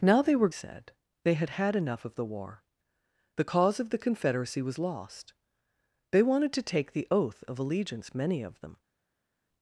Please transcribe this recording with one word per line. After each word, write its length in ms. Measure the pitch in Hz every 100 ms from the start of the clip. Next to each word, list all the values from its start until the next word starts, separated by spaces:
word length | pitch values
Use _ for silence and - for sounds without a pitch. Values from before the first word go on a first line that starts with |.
Now 200 | 185 233
they 120 | 285
were 140 | 277 202
said. 440 | - - - - _ _ _
They 120 | 170
had 160 | 160 160
had 260 | 131 202 208
enough 280 | 151 120
of 120 | 117 -
the 80 |
war. 400 | 113 107 95 101 _ _ _ _ _ _ _ -
The 80 |
cause 340 | 156 175 185 202
of 120 | 233
the 80 | -
Confederacy 640 | 247 220 147 127 123 143
was 180 | 131 131
lost. 520 | 180 135 98 - - _ _ _ _ _ _ _ _
They 120 | 190
wanted 300 | 240 269 294
to 80 | 277
take 300 | - 160 139
the 140 | 156 -
oath 340 | 202 131 -
of 140 | - 127
allegiance 560 | 135 180 202 117 -
many 280 | 127 151 165
of 180 | 98 -
them. 160 | 78 - _ _ _ _ _ _ _ _